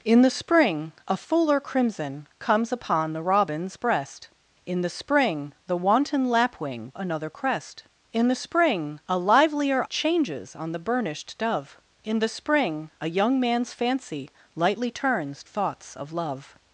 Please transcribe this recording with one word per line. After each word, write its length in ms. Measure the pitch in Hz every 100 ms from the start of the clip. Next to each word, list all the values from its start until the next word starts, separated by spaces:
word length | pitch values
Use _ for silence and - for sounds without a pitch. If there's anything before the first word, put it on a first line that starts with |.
In 200 | 220 233
the 80 | 254
spring 640 | - - 339 254 151 160 - -
a 80 |
fuller 440 | 196 - 330 311 285
crimson 640 | 285 262 240 196 143 143 147 _
comes 320 | - 214 226
upon 420 | 240 - 165 160
the 80 | 160
robin's 560 | 165 202 180 151 185 -
breast; 520 | 240 175 139 - - _ _ _
In 160 | - 180
the 80 | 175
spring 640 | - - 285 247 156 143 _ -
the 100 | 180
wanton 500 | 185 233 285 285 254
lapwing 640 | 233 247 - 147 120 113
another 360 | - 190 156 156
crest; 520 | - 262 190 - - _ _ _
In 140 | 226 240
the 80 |
spring 680 | 254 - 330 330 190 147 151 -
a 80 | 185
livelier 680 | 180 240 311 294 277 262 -
changes 680 | - 302 349 233 135 92
on 200 | - 160
the 100 | 165
burnished 540 | 170 247 202 151 - -
dove; 420 | 233 180 139 - _ _
In 160 | 214 220
the 80 | 220
spring 640 | - - 302 214 156 156 _
a 100 | 160
young 300 | 175 220 269
man's 340 | 247 233 247
fancy 560 | - 240 262 - 147 131 _ _ -
lightly 340 | 175 208 240
turns 540 | - 269 220 143 139
thoughts 500 | - 214 185 - -
of 160 | - 143
love. 460 | 165 160 135 143 - _